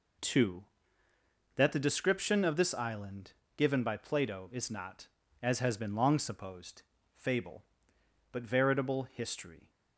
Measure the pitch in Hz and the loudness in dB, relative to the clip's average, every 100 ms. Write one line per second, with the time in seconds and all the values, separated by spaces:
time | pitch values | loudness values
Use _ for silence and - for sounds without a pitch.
0 | _ _ - 139 107 90 - _ _ _ | _ _ 2 4 4 2 -16 _ _ _
1 | _ _ _ _ _ - 139 156 139 - | _ _ _ _ _ 2 2 4 0 0
2 | 185 190 - 208 180 151 180 - 117 107 | 0 0 2 2 2 2 0 0 -4 -6
3 | 101 98 95 _ _ - 147 135 113 107 | -8 -12 -14 _ _ 0 2 4 0 -4
4 | - 151 127 98 92 123 - 104 92 - | -2 0 0 -4 -8 -8 -6 -6 -8 -12
5 | - _ _ _ 123 123 127 104 107 104 | -20 _ _ _ -2 2 0 0 -4 2
6 | 131 147 - 104 95 92 - - _ _ | 4 4 0 -8 -10 -12 -16 -20 _ _
7 | _ _ 135 123 87 - _ _ _ _ | _ _ -2 -2 -4 -16 _ _ _ _
8 | _ _ _ 123 117 127 135 135 131 131 | _ _ _ -10 0 4 4 4 0 -2
9 | 127 - 117 - 90 78 - _ _ | -4 -8 -8 -8 -12 -18 -20 _ _